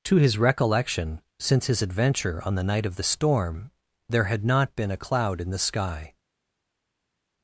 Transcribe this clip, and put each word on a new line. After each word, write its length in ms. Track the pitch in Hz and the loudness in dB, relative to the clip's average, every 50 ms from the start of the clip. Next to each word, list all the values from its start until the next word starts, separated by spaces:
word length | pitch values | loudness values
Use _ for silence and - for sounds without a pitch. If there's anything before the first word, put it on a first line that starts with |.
| _ | _
To 100 | - 196 | 4 4
his 240 | 175 143 131 104 104 | 6 6 4 4 4
recollection 800 | 117 127 135 - 131 110 107 117 127 - - - 85 78 80 80 _ _ _ _ | 2 2 4 2 2 2 2 0 0 -2 -4 -4 -4 -4 -6 -10 _ _ _ _
since 280 | - - 139 127 - | 0 2 2 2 2
his 160 | - 123 - 110 | 0 0 0 0
adventure 580 | 92 90 101 120 139 135 - - 95 80 - - | -2 0 0 2 2 0 0 -2 -4 -6 -4 -4
on 120 | 98 101 | -2 -2
the 80 | 92 92 | 0 0
night 220 | 98 104 107 104 | 0 0 0 -2
of 100 | 101 87 | -4 -6
the 80 | - 90 | -4 -2
storm 680 | - - - 151 151 147 117 92 82 80 85 104 135 _ _ _ _ _ _ _ - | -2 0 0 2 2 2 2 0 -2 -4 -8 -10 -14 _ _ _ _ _ _ _ -2
there 160 | 117 117 110 | 0 0 2
had 180 | 92 117 110 101 | 0 -2 -2 0
not 320 | 117 127 135 139 - _ | 2 2 2 2 0 _
been 160 | - 110 98 | -4 -4 -4
a 60 | 98 | -4
cloud 420 | - - - 135 123 117 101 92 85 | -6 -4 -2 -2 0 0 0 -2 -4
in 120 | 87 92 | -4 -4
the 80 | 92 95 | -2 -2
sky. 560 | - - - 110 95 92 82 76 78 - _ _ _ _ _ _ _ _ _ _ _ _ _ _ _ _ _ _ _ _ _ _ _ _ _ _ | -2 -2 -2 -2 -4 -4 -6 -8 -10 -14 _ _ _ _ _ _ _ _ _ _ _ _ _ _ _ _ _ _ _ _ _ _ _ _ _ _